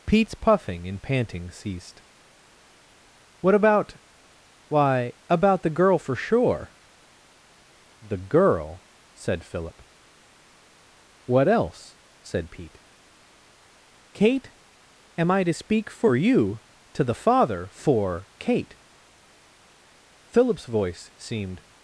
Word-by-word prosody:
Pete's 215 +1 +3
puffing 110 - +1
and 95 +1 -9
panting 95 -10 -4
ceased. 90 +1 -12 1.4
"What 190 +3 +5
about? 210 -3 +3 0.7
Why, 135 -5 +2 0.2
about 185 +1 +4
the 170 - +1
girl 180 +2 +4
for 130 -2 -5
sure." 230 - 0 1.2
"The 105 -2 -7
girl!" 95 - +1 0.3
said - - -5
Philip. 85 0 -11 1.4
"What 130 +2 +4
else?" - - -1 0.2
said 85 0 -7
Pete. 85 -4 -19 1.3
"Kate? 235 +7 +1 0.6
Am 165 +1 +1
I 190 +1 +3
to 170 -2 0
speak 215 +7 -2
for 125 - +2
you 120 - +2 0.3
to 155 - 0
the 115 -3 -2
father 220 - +2
for 95 -3 -1
Kate?" 245 0 -2 1.5
Philip's 235 -6 +2
voice 100 -7 -4
seemed 95 -6 -9
135 Hz, 100 wpm, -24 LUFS, -, 1.5 s, What